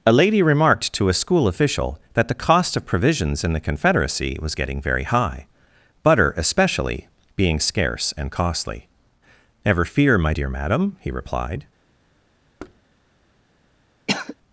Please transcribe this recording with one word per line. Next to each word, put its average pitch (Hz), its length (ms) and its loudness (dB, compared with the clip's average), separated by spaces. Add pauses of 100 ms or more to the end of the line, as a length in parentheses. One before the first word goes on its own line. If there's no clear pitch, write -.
A 113 80 4
lady 196 300 4
remarked 151 520 2
to 98 160 2
a 90 40 2
school 160 340 2
official 87 520 -2 (160)
that 117 120 2
the 127 60 -4
cost 170 420 2
of - 120 -4
provisions 90 560 0
in 85 100 0
the 80 60 -2
Confederacy 73 840 -2
was 78 140 -6
getting 67 260 -6
very 65 220 -2
high, 76 420 -2 (560)
butter, 104 360 4
especially, 76 760 -2 (240)
being 85 240 2
scarce 65 580 -2
and 69 140 -6
costly. 85 560 -6 (760)
"Never 87 220 2
fear, 143 320 2
my 78 160 2
dear 71 200 2
madam," 104 500 -2
he 71 100 -8
replied. 64 560 -6 (2750)